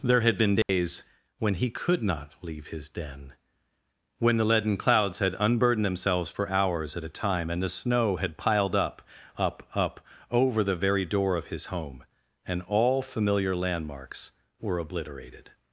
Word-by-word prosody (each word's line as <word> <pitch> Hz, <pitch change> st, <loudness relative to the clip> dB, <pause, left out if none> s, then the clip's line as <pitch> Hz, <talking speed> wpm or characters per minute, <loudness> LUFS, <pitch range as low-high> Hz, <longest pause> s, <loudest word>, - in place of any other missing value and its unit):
There 125 Hz, -1 st, +5 dB
had 115 Hz, -2 st, +4 dB
been 100 Hz, -1 st, +3 dB
days 95 Hz, -5 st, +1 dB, 0.4 s
when 105 Hz, -3 st, +1 dB
he 120 Hz, +7 st, -1 dB
could 175 Hz, +8 st, 0 dB
not 75 Hz, -8 st, -3 dB
leave 80 Hz, -4 st, -9 dB
his 75 Hz, -3 st, -8 dB
den; 70 Hz, -4 st, -10 dB, 0.8 s
when 120 Hz, 0 st, +4 dB
the 110 Hz, -, +3 dB
leaden 110 Hz, -2 st, +3 dB
clouds 100 Hz, -3 st, +3 dB
had 95 Hz, -2 st, +1 dB
unburdened 120 Hz, 0 st, +3 dB
themselves 90 Hz, -2 st, 0 dB
for 100 Hz, 0 st, -3 dB
hours 90 Hz, -5 st, 0 dB
at 85 Hz, -, -5 dB
a 80 Hz, -, -8 dB
time, 90 Hz, -3 st, -1 dB
and 85 Hz, +1 st, -2 dB
the 95 Hz, -, 0 dB
snow 110 Hz, +3 st, +2 dB
had 90 Hz, -4 st, -3 dB
piled 105 Hz, -4 st, +2 dB
up, -, -, -1 dB, 0.4 s
up, -, -, -2 dB
up -, -, 0 dB, 0.3 s
over 120 Hz, -3 st, +3 dB
the 95 Hz, -2 st, 0 dB
very 95 Hz, +1 st, +2 dB
door 95 Hz, 0 st, +1 dB
of 85 Hz, -, -4 dB
his -, -, -5 dB
home, 70 Hz, -8 st, -7 dB, 0.4 s
and 90 Hz, -1 st, -3 dB
all 115 Hz, +8 st, +2 dB
familiar 100 Hz, -7 st, 0 dB
landmarks 80 Hz, -7 st, -5 dB, 0.3 s
were 90 Hz, -, -3 dB
obliterated. 80 Hz, -3 st, -8 dB
95 Hz, 170 wpm, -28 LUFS, 85-110 Hz, 0.8 s, There